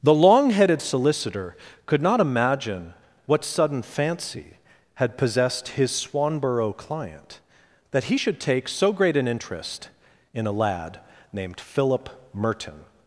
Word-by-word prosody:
The 150 +2 +8
long 205 - +8
headed 195 - +5
solicitor 125 -10 -1 0.3
could 150 -1 +1
not 210 +6 +3
imagine 120 - 0 0.3
what 150 +1 +2
sudden 150 -3 0
fancy 150 +9 -5 0.4
had 125 - -2
possessed 125 0 0
his 130 -1 0
Swanborough 135 -5 -1
client 120 - -11 0.5
that 135 -2 0
he 260 - +1
should 250 -7 -1
take 130 -3 -1
so 195 +1 +2
great 190 -6 +2
an 135 -4 +2
interest 120 -1 -7 0.4
in 110 -1 -4
a 105 - -1
lad 100 -6 -3 0.3
named 95 -2 -9
Philip 135 -3 -1 0.2
Merton. 105 -8 -5
135 Hz, 135 wpm, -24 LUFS, 115-155 Hz, 0.5 s, The